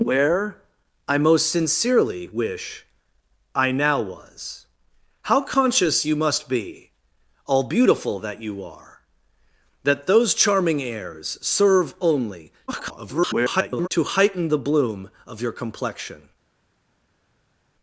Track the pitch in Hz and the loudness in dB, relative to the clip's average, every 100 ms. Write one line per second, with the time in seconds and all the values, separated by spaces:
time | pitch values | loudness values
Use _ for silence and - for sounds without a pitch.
0 | 220 131 143 180 208 - _ _ _ _ | 0 2 2 0 -2 -10 _ _ _ _
1 | - 143 151 160 - 170 160 - 240 247 | -2 2 4 4 2 0 0 0 2 2
2 | 127 90 87 107 110 92 - - _ _ | 2 -2 -6 -4 -4 -6 -12 -16 _ _
3 | _ _ _ _ _ 135 131 131 147 139 | _ _ _ _ _ -2 0 2 2 0
4 | 101 87 - - - - _ _ _ _ | -2 -8 -18 -14 -14 -14 _ _ _ _
5 | _ _ - 247 277 269 262 - 170 - | _ _ 0 0 2 2 2 2 2 2
6 | 151 151 156 - - 127 95 76 - _ | 0 2 2 0 -2 -4 -4 -14 -20 _
7 | _ _ _ _ - 135 120 233 247 151 | _ _ _ _ 0 0 2 2 4 4
8 | 123 101 104 104 110 98 90 - - - | 0 -4 -6 -6 -8 -8 -10 -16 -20 -20
9 | _ _ _ _ _ _ _ _ 135 143 | _ _ _ _ _ _ _ _ 0 0
10 | - 214 233 - 208 196 175 151 127 113 | 4 4 4 2 2 2 2 0 -4 -6
11 | 90 80 78 - - - 202 190 151 - | -10 -10 -10 -6 -2 2 4 4 2 0
12 | 175 147 113 92 80 _ - - - - | 2 2 -2 -8 -18 _ -12 -10 -10 -12
13 | 107 143 175 - 123 - 196 120 175 - | -6 -2 0 0 0 0 -2 -4 -2 -2
14 | 147 - 202 185 165 147 131 151 120 98 | 0 2 2 2 -2 0 2 2 0 -4
15 | 95 _ - 107 120 110 117 - 120 - | -12 _ -16 -6 -6 -6 -8 -6 -8 -8
16 | - 78 76 _ _ _ _ _ _ _ | -14 -14 -20 _ _ _ _ _ _ _
17 | _ _ _ _ _ _ _ _ | _ _ _ _ _ _ _ _